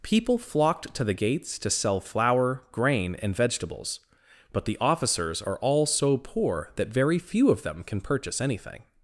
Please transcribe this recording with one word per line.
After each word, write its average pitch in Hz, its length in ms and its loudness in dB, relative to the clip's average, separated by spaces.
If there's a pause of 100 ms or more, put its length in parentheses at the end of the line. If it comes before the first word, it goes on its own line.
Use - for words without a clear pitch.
People 233 360 2
flocked - 560 0
to - 100 -2
the 104 100 2
gates 110 480 -2
to 101 120 -2
sell 98 300 0
flour, 127 720 2
grain, 113 460 0
and 101 180 -2
vegetables. 87 640 -2 (520)
But - 120 -2
the 110 160 -2
officers 113 600 0
are 98 180 -6
all 143 260 2
so 139 320 2
poor 123 580 -4
that - 120 -2
very 135 320 2
few 233 320 2
of 120 140 2
them 80 200 -6
can 101 180 -4
purchase - 400 -4
anything. 127 440 -6 (180)